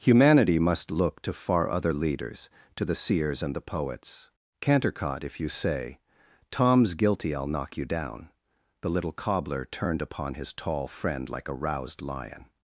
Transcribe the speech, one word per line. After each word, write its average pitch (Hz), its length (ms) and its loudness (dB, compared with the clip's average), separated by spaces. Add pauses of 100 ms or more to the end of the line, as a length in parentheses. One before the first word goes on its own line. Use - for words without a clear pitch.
Humanity 123 560 8
must 85 320 2
look 82 320 0
to - 120 -4
far 87 360 0
other 85 240 0
leaders 71 560 -4 (260)
to - 80 -4
the 82 120 0
seers 76 480 0
and 71 120 -4
the 78 60 -6
poets!" - 680 -8 (280)
"Cantercot, 117 640 0
if - 160 -10
you 78 80 -2
say 67 520 -4 (500)
Tom's 123 460 4
guilty 95 400 0
I'll 69 100 -4
knock 73 320 -4
you 73 80 -4
down." 76 440 -6 (520)
The 90 80 -2
little 85 220 0
cobbler 76 520 -2
turned 80 380 -2
upon 71 320 -6
his 67 200 -8
tall 73 340 -4
friend 67 420 -4
like 62 180 -8
a 69 60 -6
roused 67 480 -6
lion. 67 440 -10 (240)